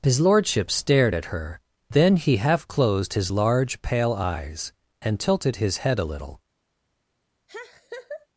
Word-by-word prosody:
His 135 Hz, -2 st, +3 dB
lordship 195 Hz, +4 st, +3 dB
stared 130 Hz, -8 st, +3 dB
at 85 Hz, -, -4 dB
her. 85 Hz, 0 st, -9 dB, 0.3 s
Then 175 Hz, +7 st, +5 dB
he 145 Hz, -6 st, +1 dB
half 165 Hz, +3 st, 0 dB
closed 100 Hz, -9 st, 0 dB
his 100 Hz, -2 st, -2 dB
large, 115 Hz, +6 st, 0 dB
pale 120 Hz, -1 st, -1 dB
eyes, 80 Hz, -5 st, -6 dB, 0.3 s
and 105 Hz, -2 st, -3 dB
tilted 190 Hz, -10 st, 0 dB
his 100 Hz, -5 st, -2 dB
head 130 Hz, -2 st, -1 dB
a -, -, -1 dB
little. 75 Hz, -2 st, -12 dB
120 Hz, 135 wpm, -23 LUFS, 90-140 Hz, 0.3 s, Then